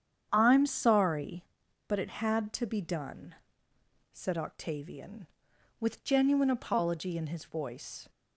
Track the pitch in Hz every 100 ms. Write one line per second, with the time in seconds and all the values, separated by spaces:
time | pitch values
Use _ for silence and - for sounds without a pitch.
0 | _ _ _ 214 233 269 285 - 240 214
1 | 185 151 - 175 _ _ _ _ _ 202
2 | 196 - 220 220 214 - 226 214 170 160
3 | 139 - 175 - _ _ _ _ _ _
4 | _ - - 170 - - - 147 151 143
5 | - - 170 _ _ _ _ _ 226 -
6 | - 269 269 277 269 254 - 233 170 170
7 | 190 165 156 160 - 165 135 127 - -
8 | - _ _